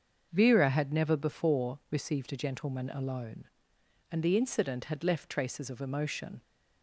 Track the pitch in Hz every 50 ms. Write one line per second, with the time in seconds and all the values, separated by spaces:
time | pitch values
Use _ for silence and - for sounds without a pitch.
0 | _ _ _ _ _ _ - 175 220 247 247 196 147 135 131 156 143 139 151 156
1 | 160 151 160 143 147 151 - - - 160 147 131 123 123 131 - _ _ - 147
2 | - - 156 139 127 - 143 123 - 139 135 - - 143 131 131 127 127 - 143
3 | 135 135 131 127 120 113 113 - - - _ _ _ _ _ _ _ _ _ _
4 | _ _ - 160 160 170 185 220 254 254 - - 185 139 127 123 - - 156 143
5 | 170 175 175 - - _ - 151 135 160 - - 139 127 127 110 139 131 135 143
6 | 151 147 - - - - - 120 _ _ _ _ _ _ _ _